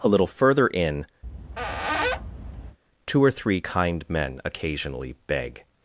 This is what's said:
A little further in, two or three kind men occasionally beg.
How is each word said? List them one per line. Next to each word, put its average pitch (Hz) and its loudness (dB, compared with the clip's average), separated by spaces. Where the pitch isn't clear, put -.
A - 4
little 98 6
further 135 4
in, 76 0
two 139 4
or 135 6
three 98 0
kind 87 0
men 71 -2
occasionally 69 -6
beg. 62 -4